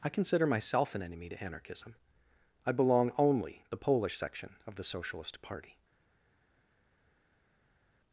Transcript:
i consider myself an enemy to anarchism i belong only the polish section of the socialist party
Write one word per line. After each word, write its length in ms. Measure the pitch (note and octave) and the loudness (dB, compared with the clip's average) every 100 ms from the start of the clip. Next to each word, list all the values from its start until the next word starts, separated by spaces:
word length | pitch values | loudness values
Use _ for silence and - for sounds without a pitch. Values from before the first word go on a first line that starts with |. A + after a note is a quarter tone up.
i 60 | D3 | -2
consider 380 | - F#3+ E3+ D#3+ | -2 2 2 4
myself 480 | A2+ - B2+ C#3+ | 2 2 2 0
an 80 | G#2 | -4
enemy 260 | F2 E2+ E2+ | -8 -10 -12
to 140 | F2+ | -8
anarchism 520 | F#2+ D2+ - - A2+ - _ _ _ _ _ _ | -8 -10 -12 -14 -14 -20 _ _ _ _ _ _
i 60 | - | -2
belong 400 | B2+ B2+ B2 A#2+ - | 2 6 6 4 4
only 460 | D3 C3+ D#2 - _ | 4 4 0 -10 _
the 80 | F#2+ | -4
polish 400 | - C3 F#2+ | 2 2 2
section 360 | - D2 - - - | -4 -8 -8 -16 -16
of 100 | - | -16
the 80 | G2+ | -8
socialist 580 | F#2 F#2 E2 E2 D#2+ - | -6 -6 -8 -8 -12 -14
party 380 | - D#2+ - _ _ _ _ _ _ _ _ _ _ _ _ _ _ _ _ _ _ _ _ _ _ _ _ | -12 -12 -12 _ _ _ _ _ _ _ _ _ _ _ _ _ _ _ _ _ _ _ _ _ _ _ _